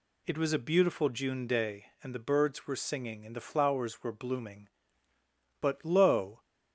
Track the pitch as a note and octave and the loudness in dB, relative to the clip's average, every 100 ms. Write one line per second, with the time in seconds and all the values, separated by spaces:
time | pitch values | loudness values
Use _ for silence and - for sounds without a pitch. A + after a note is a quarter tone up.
0 | _ _ - D3+ D#3+ D3+ A#2+ E3+ F3+ - | _ _ -8 -4 -2 -2 2 2 2 2
1 | D3 A#2+ C3+ C3 A#2+ A#2+ A2 G#2 - _ | -2 0 -4 -4 0 0 0 -6 -16 _
2 | C3 A#2+ A2+ C#3+ D3 - - C3 - C#3 | -10 -8 0 2 2 0 -8 -8 -6 -6
3 | A#2+ A2 G#2+ A#2 - D#3 C#3+ C3+ A#2+ - | -6 -10 -10 -10 -4 0 2 2 -4 -6
4 | B2 A2 B2 B2+ A2 G2+ G2+ _ _ _ | -8 -8 -6 -4 -6 -12 -20 _ _ _
5 | _ _ _ _ _ _ C#3+ C3+ D#3+ F#3 | _ _ _ _ _ _ -2 -2 2 6
6 | F#3 A#2 F#2+ A2 _ _ _ | 6 6 0 -12 _ _ _